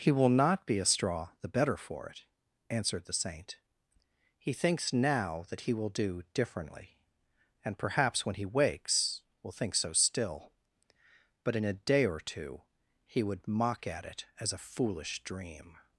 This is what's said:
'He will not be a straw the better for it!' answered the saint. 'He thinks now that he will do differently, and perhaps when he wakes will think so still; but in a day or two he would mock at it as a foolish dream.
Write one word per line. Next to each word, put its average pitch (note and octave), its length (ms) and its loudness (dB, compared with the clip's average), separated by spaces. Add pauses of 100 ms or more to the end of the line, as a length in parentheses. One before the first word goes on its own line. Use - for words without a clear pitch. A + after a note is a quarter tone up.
'He D#3+ 100 6
will C3+ 180 6
not C#3 360 6
be G#2 140 0
a F#2 60 -2
straw F2 440 2 (120)
the G2 60 -6
better A#2+ 300 2
for - 320 -10
it!' - 160 -14 (460)
answered G#2 340 -2
the - 80 -10
saint. - 480 -6 (800)
'He C#3 160 -4
thinks - 400 0
now A#2 560 2
that - 120 -8
he A#2+ 120 -2
will G#2+ 160 -2
do F#2+ 340 -2 (100)
differently, - 680 -4 (640)
and G#2 120 -6
perhaps A#2 480 0
when G2 100 -2
he G2+ 100 -4
wakes - 760 0 (200)
will G#2 80 -10
think F#2 240 -6
so E2 160 0
still; - 640 0 (880)
but A#2 100 0
in G#2+ 120 2
a G2+ 80 2
day C#3 320 4
or D#2+ 160 -2
two D2 400 -10 (420)
he - 180 0
would G2+ 240 -2
mock A2+ 400 0
at E2+ 200 -8
it - 200 -12 (140)
as G2+ 140 -4
a - 40 -8
foolish - 680 -4
dream. E2+ 540 -12 (200)